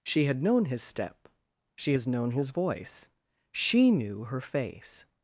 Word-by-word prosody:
She 155 -2 +2
had 140 -2 0
known 225 +5 +4
his 125 -8 -4
step; - - -8 0.5
she 145 - 0
has 130 -3 +1
known 120 -1 -1
his 135 0 -1
voice. 175 +7 -4 0.4
She 250 +2 +6
knew 110 - -1
her 130 +1 -5
face. 135 -3 -6
135 Hz, 160 wpm, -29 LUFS, 120-175 Hz, 0.5 s, She